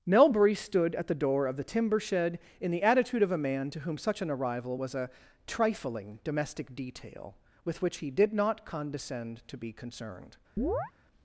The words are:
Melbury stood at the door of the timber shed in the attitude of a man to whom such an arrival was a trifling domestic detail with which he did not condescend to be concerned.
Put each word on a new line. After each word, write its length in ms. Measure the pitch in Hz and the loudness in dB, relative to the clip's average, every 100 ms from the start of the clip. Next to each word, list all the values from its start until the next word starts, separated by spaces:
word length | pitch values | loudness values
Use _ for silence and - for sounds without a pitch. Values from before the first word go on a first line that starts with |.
Melbury 500 | - 202 302 214 208 | 6 8 8 8 6
stood 400 | 202 - 190 170 | 4 0 2 2
at 120 | 175 170 | 0 -2
the 80 | |
door 300 | 156 139 139 | 0 2 2
of 120 | 135 135 | 0 -2
the 60 | |
timber 360 | 135 226 226 214 | -4 0 2 0
shed 400 | - 185 170 170 - - | 0 0 0 -4 -14 -6
in 120 | 180 | -2
the 120 | 170 | 2
attitude 380 | 202 254 - 240 | 4 4 4 2
of 100 | 196 | 2
a 60 | 175 | 2
man 320 | 139 135 139 | 0 0 -4
to 100 | 156 | -6
whom 180 | 147 151 | -6 -2
such 240 | - 208 | -4 -2
an 80 | 165 | -4
arrival 480 | 135 127 123 123 127 | -2 -2 -2 -4 -4
was 180 | 131 | -4
a 160 | 135 123 - - _ - | -4 -6 -10 -20 _ -12
trifling 720 | - 220 214 135 113 101 107 | 0 0 0 -6 -6 -10 -10
domestic 520 | - 147 147 - 135 127 | -4 -2 -4 -6 -10 -10
detail 600 | 127 - - - 92 95 _ _ | -10 -10 -16 -14 -16 -16 _ _
with 180 | - 160 | -8 -2
which 160 | 180 - | -4 -4
he 120 | 147 | -4
did 220 | 131 208 | 2 2
not 320 | 214 208 214 | 2 0 -2
condescend 760 | - 156 147 139 - 123 117 117 - | -8 -8 -6 -8 -8 -8 -8 -12 -14
to 100 | 127 | -10
be 140 | 117 | -10
concerned. 680 | 107 123 - 110 90 - - _ - 285 508 855 _ _ _ | -10 -14 -10 -12 -12 -16 -20 _ -4 0 -2 -4 _ _ _